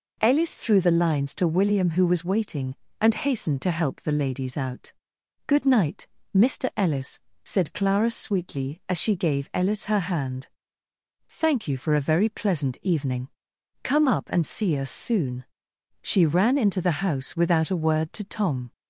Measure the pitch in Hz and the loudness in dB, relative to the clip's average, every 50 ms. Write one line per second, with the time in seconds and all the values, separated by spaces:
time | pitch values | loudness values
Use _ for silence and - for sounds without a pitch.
0 | _ _ _ _ - 226 269 302 339 330 - - - - 214 196 170 180 170 170 | _ _ _ _ 2 2 4 2 0 -2 -4 -6 0 2 2 4 4 4 2 4
1 | 175 165 156 143 139 139 - - 185 165 156 175 202 208 208 202 185 175 156 180 | 2 2 2 0 -2 -4 -2 -2 -2 0 2 2 2 2 2 2 0 0 2 2
2 | 185 170 175 170 - 175 196 226 214 - - 143 131 131 131 _ - - - _ | 2 2 0 -2 -2 -2 -2 -2 -2 -4 -4 -4 -4 -6 -6 _ -16 -20 -6 _
3 | - 226 220 - - 285 262 - - 165 143 131 - 185 160 160 170 139 - - | 0 0 0 0 -2 -2 -2 0 0 -2 -2 0 0 -2 0 0 -2 -2 -4 -4
4 | _ 156 147 151 143 135 127 135 131 127 - 147 131 131 127 - - - _ _ | _ -2 0 0 0 -2 -2 -4 -4 -4 -4 -4 -4 -4 -6 -8 -14 -20 _ _
5 | _ _ _ _ _ _ _ _ _ - 277 302 - 277 262 226 170 143 - - | _ _ _ _ _ _ _ _ _ 0 0 2 2 2 4 4 2 0 -2 -8
6 | - _ _ - - _ - 190 220 262 - - - - _ - 196 165 147 135 | -18 _ _ -20 -20 _ 2 4 4 4 2 -2 -4 -4 _ -2 0 0 0 -2
7 | 135 - - - _ _ - _ _ - - 196 170 139 _ - 202 196 196 202 | -4 -6 -10 -12 _ _ -20 _ _ -2 0 0 0 -2 _ -2 0 0 2 2
8 | 220 233 - - - - 208 185 180 - - 139 131 135 151 _ _ - 185 - | 0 0 0 -2 -2 -2 -2 -2 -2 -4 -6 -4 -4 -4 -6 _ _ -6 -4 -2
9 | - 220 202 - - 160 143 139 139 - - 185 180 196 214 - - - 214 202 | 0 0 0 0 0 0 0 0 -2 -4 -4 -2 0 0 0 -2 -2 -2 -2 -2
10 | 170 170 180 151 135 131 127 127 135 _ _ _ _ _ _ _ _ _ _ _ | 0 -2 -2 -2 -2 -4 -6 -8 -10 _ _ _ _ _ _ _ _ _ _ _
11 | _ _ _ _ _ _ - - - 320 302 226 - - 135 131 - 160 151 147 | _ _ _ _ _ _ -6 -2 0 0 0 0 -2 -4 -4 -2 0 0 0 2
12 | 139 160 156 170 208 220 _ - - 208 180 147 147 131 123 - _ 202 170 147 | 2 2 2 2 2 0 _ -2 0 0 0 2 0 -2 -4 -2 _ 0 0 0
13 | 139 131 127 123 127 - _ _ _ _ _ _ _ _ _ _ _ - 262 302 | 0 -2 -4 -4 -6 -10 _ _ _ _ _ _ _ _ _ _ _ 0 2 2
14 | 311 277 196 139 - - - 180 160 - - - 220 185 151 135 139 135 - - | 4 4 2 0 -2 0 0 0 0 0 -2 0 0 0 0 0 0 -2 -2 -4
15 | - - 240 202 147 127 123 127 - _ _ _ _ _ _ _ _ _ _ _ | -2 0 0 0 0 -2 -4 -8 -10 _ _ _ _ _ _ _ _ _ _ _
16 | _ - - 196 170 151 151 180 196 240 269 285 226 202 - 190 165 185 151 - | _ -2 2 2 4 4 4 2 2 2 2 2 2 0 0 0 0 0 -2 0
17 | 190 190 147 131 131 - - 165 170 170 175 160 160 - 190 165 156 160 156 156 | -2 -2 -2 -2 -4 -4 -2 -2 2 2 2 2 2 0 -2 0 2 2 2 2
18 | 160 - - - 196 _ - - 214 170 135 127 123 123 _ _ _ | 0 -4 -6 -12 -10 _ -4 -2 0 0 0 -2 -6 -8 _ _ _